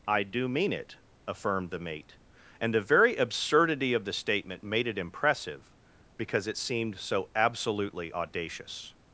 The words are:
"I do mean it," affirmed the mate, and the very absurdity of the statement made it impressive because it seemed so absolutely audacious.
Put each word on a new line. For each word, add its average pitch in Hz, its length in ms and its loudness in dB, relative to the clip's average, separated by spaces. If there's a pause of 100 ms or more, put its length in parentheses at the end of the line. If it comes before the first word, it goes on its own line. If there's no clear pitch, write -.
"I 104 160 4
do 117 260 -2
mean 147 240 0
it," - 240 -8 (300)
affirmed 95 420 -2
the 90 80 -6
mate, 82 400 -10 (420)
and 113 140 0
the 110 80 4
very 196 360 6
absurdity 135 760 2
of 110 100 2
the 98 100 -4
statement 98 500 -2
made 110 240 0
it 107 100 -2
impressive 87 800 -2 (420)
because 107 300 0
it 107 100 -4
seemed 113 400 -4
so 98 380 -2
absolutely 104 800 0
audacious. - 800 -8 (200)